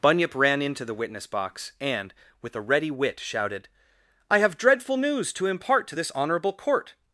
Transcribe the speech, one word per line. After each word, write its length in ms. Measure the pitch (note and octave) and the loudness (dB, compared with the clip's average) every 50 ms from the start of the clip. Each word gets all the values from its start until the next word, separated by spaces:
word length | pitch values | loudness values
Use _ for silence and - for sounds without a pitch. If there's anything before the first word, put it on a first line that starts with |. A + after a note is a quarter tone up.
Bunyip 320 | - C#3+ D#3+ F3 E3+ D#3 - | 6 4 4 4 2 0 2
ran 280 | C3 C#3 C#3 C#3+ C#3+ | 4 4 4 4 2
into 220 | C#3+ C#3+ C#3 - B2+ | 0 -2 -4 -6 -6
the 100 | A2+ A2 | -8 -4
witness 340 | G#2+ A2+ A2 A2 G2+ - | -6 -6 -6 -6 -12 -10
box 460 | - - G#2 F#2+ F#2+ - - - - _ _ | -6 -4 -4 -4 -4 -8 -12 -16 -16 _ _
and, 340 | C#3 C#3+ B2+ G#2 G2 F#2+ - _ - _ _ _ | -4 -4 -4 -4 -6 -10 -16 _ -20 _ _ _
with 140 | - A#2+ - | -14 -8 -8
a 60 | A2+ | -8
ready 280 | G#2 A2 C#3 D3+ D#3 D#3 | 0 2 2 2 2 -2
wit, 300 | C#3+ B2+ C#3 A#2+ - - | -2 -2 -2 -2 -2 -6
shouted: 500 | - - - A2+ G#2 G#2 G#2 G2 - _ _ _ _ _ _ _ _ _ _ _ _ _ | -12 -6 -2 -2 -2 -2 -4 -8 -12 _ _ _ _ _ _ _ _ _ _ _ _ _
'I 100 | - G#3 | 2 4
have 180 | G#3 G#3 D#3+ | 4 2 0
dreadful 400 | - A3 B3 C4+ B3+ B3+ - C4+ | 2 4 4 4 4 2 -4 -2
news 340 | C4 C4+ D4 D4 C4 F#3+ - - | 0 0 0 0 -2 -2 -4 -4
to 140 | - F#3 | -2 -2
impart 400 | F#3+ F#3+ F3+ - - C4+ B3+ - | -2 -2 -4 2 2 2 2 2
to 80 | - C#3+ | -2 -6
this 180 | D3+ E3 - - | -6 -6 -4 -2
honourable 380 | C#3 C#3 D#3 E3+ F3 E3+ G3 G3 | -2 0 0 0 0 0 -2 -4
Court.' 400 | - - C#4+ C#4 - - - - _ _ _ | -2 0 0 0 0 -2 -6 -20 _ _ _